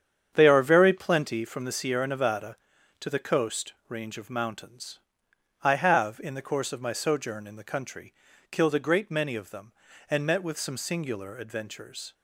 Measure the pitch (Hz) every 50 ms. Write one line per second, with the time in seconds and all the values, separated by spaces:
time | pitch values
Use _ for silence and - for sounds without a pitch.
0 | _ _ _ _ _ _ _ - 156 147 143 135 127 135 165 175 185 190 185 -
1 | - - 175 156 147 - 123 113 113 - - 143 127 127 120 - - 131 123 123
2 | 131 135 139 131 135 117 107 101 104 107 113 _ _ _ _ _ _ _ _ _
3 | - 151 143 139 _ - 175 143 117 110 - - - - _ _ _ _ 123 113
4 | 110 110 - 120 107 - 123 120 117 113 107 - - - 120 127 - - - _
5 | _ _ _ _ _ _ _ _ _ _ _ _ - 139 139 131 156 185 165 131
6 | 110 107 110 - - 156 131 135 - - 151 139 127 - 143 120 127 120 110 -
7 | - 160 151 139 - 123 107 107 104 101 107 107 104 - - 139 127 - - 82
8 | 90 - _ _ _ _ _ _ _ _ - - 165 156 143 147 127 143 170 196
9 | 214 _ 156 156 151 143 123 107 98 - - 98 104 117 _ _ _ _ - -
10 | - _ 151 147 147 151 165 202 180 165 151 - - - 135 120 - - 175 170
11 | 160 131 113 98 95 95 107 127 113 110 110 113 110 104 - - 107 117 120 -
12 | - - _ _